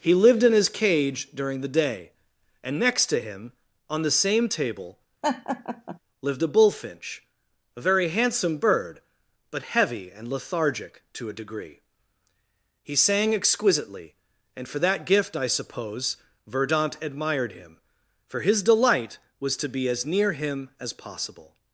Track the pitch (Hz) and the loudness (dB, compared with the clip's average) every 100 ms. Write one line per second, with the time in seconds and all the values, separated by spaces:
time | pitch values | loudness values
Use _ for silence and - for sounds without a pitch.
0 | 160 180 220 226 240 220 190 - 214 160 | 4 8 8 8 6 6 2 0 2 4
1 | 139 131 - 135 139 135 135 151 147 101 | 2 -2 -10 -6 -4 -4 0 0 0 -4
2 | 82 _ _ _ _ _ 123 147 247 247 | -10 _ _ _ _ _ -6 0 0 2
3 | - 131 107 98 117 _ _ _ _ 156 | 0 0 -4 -12 -16 _ _ _ _ -2
4 | 160 - 196 220 233 - 127 101 87 - | 0 0 2 0 0 -2 -4 -4 -12 -16
5 | _ _ 294 285 - 269 - 247 - - | _ _ -4 -4 -6 -8 -8 -12 -14 -16
6 | _ _ 139 131 156 208 214 - 107 85 | _ _ -4 -2 2 6 6 4 -12 -12
7 | - - _ _ _ _ _ - 147 190 | -14 -14 _ _ _ _ _ -4 0 2
8 | 170 180 240 - 175 151 220 143 90 - | 0 0 0 0 -2 2 2 2 -2 -14
9 | _ _ _ _ _ 147 - 233 170 117 | _ _ _ _ _ -10 -2 0 0 -2
10 | 90 98 117 131 - 170 156 113 92 - | -10 -12 -6 -6 -4 0 0 0 -12 -16
11 | _ - 113 104 104 107 85 73 _ _ | _ -10 -8 -8 -10 -10 -10 -16 _ _
12 | _ _ _ _ _ _ _ _ - 143 | _ _ _ _ _ _ _ _ -4 0
13 | - 202 214 214 - - 208 156 110 95 | 2 2 2 2 0 2 2 2 -2 -14
14 | 82 _ _ _ _ - 127 147 180 190 | -16 _ _ _ _ -14 -8 0 0 0
15 | 151 202 190 151 127 - 127 - 110 110 | 2 2 2 -4 -2 -2 -4 -8 -6 -6
16 | 127 - _ _ - 127 135 156 156 - | -6 -8 _ _ -6 -2 0 0 0 -4
17 | 156 139 151 147 117 92 85 82 _ _ | -10 -6 -4 -2 -2 -6 -20 -20 _ _
18 | _ _ _ 123 143 214 196 226 247 160 | _ _ _ -2 0 2 4 4 4 2
19 | 113 - _ _ 139 - 143 131 127 120 | -2 -14 _ _ -6 -4 -4 -2 -2 -2
20 | 139 190 208 143 147 139 135 _ 123 - | -2 0 0 -2 -4 -6 -8 _ -12 -10
21 | 107 92 - 82 78 _ _ | -14 -10 -10 -10 -20 _ _